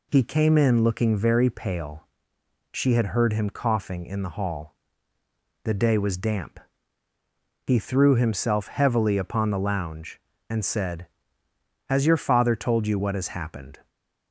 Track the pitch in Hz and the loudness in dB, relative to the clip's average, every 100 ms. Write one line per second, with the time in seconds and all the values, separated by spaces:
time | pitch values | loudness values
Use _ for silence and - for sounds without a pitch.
0 | _ 135 123 156 156 156 139 117 113 - | _ 2 2 2 4 4 4 4 2 2
1 | 117 107 117 117 127 - 107 87 76 76 | 0 2 2 4 2 0 -6 -4 -6 -12
2 | _ _ _ _ _ _ _ - 131 120 | _ _ _ _ _ _ _ -4 0 2
3 | 98 113 117 107 104 - 117 107 - 87 | 0 0 0 0 -4 -4 -2 -2 -4 -8
4 | 85 98 95 92 95 78 78 _ _ _ | -6 -6 -6 -4 -6 -6 -10 _ _ _
5 | _ _ _ _ _ _ - 104 113 110 | _ _ _ _ _ _ -4 0 2 2
6 | 101 92 107 104 78 - _ _ _ _ | 0 -2 -2 -4 -6 -14 _ _ _ _
7 | _ _ _ _ _ _ - 120 - 127 | _ _ _ _ _ _ 0 0 2 4
8 | 143 123 120 104 120 107 - - 139 120 | 4 4 2 0 -2 -2 -2 0 2 2
9 | 110 98 95 113 107 98 101 101 85 78 | 2 0 -2 -2 -2 -2 -2 -2 -4 -8
10 | 80 - _ _ _ 113 101 107 92 85 | -14 -18 _ _ _ -4 -2 -4 -4 -6
11 | 85 _ _ _ _ _ _ _ _ 135 | -12 _ _ _ _ _ _ _ _ 0
12 | 143 165 - 123 120 113 - 117 107 101 | 2 0 2 2 2 0 0 0 0 -2
13 | 101 98 - 90 78 71 67 - _ _ | -2 -4 -6 -8 -8 -10 -16 -18 _ _
14 | _ _ _ | _ _ _